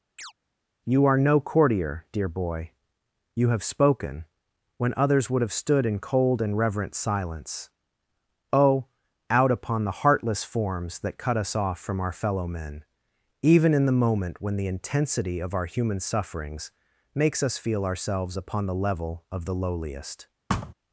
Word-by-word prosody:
You 135 +4 +5
are 135 -1 +6
no 145 +2 +5
courtier, 100 - +2
dear 100 -3 -1
boy. 85 -2 -5 0.6
You 120 +1 +2
have 115 -5 0
spoken, 110 - +1 0.5
when 120 0 0
others 140 -2 +3
would 130 0 +1
have 115 -4 -1
stood 140 +3 +2
in 105 -2 0
cold 130 +1 +2
and 105 -1 -1
reverent 105 -3 -1
silence. 90 -8 -4 0.8
Oh, 135 -2 +5 0.4
out 130 +3 +6
upon 115 -3 -1
the 100 - -6
heartless 120 -8 +3
forms 95 -6 -4
that - - -5
cut 120 -3 -1
us 105 0 -3
off 95 -4 -1
from 95 -2 -4
our 90 0 -2
fellow 95 0 -3
men, 80 -3 -9 0.6
even 160 +1 +7
in 140 -1 +4
the 130 - +3
moment 110 -9 +1
when 100 0 -3
the 100 -1 -2
intensity 95 - -2
of 90 +2 -6
our 90 -2 -1
human 105 +1 -2
sufferings 85 -7 -5 0.4
makes 150 0 +2
us 130 -5 0
feel 105 -4 -2
ourselves 95 0 -3
upon 100 +2 -4
the 90 -1 -3
level 85 -4 -3
of 95 -3 -6
the 95 - -3
lowliest! 85 -6 -6
100 Hz, 155 wpm, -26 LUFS, 90-125 Hz, 0.8 s, even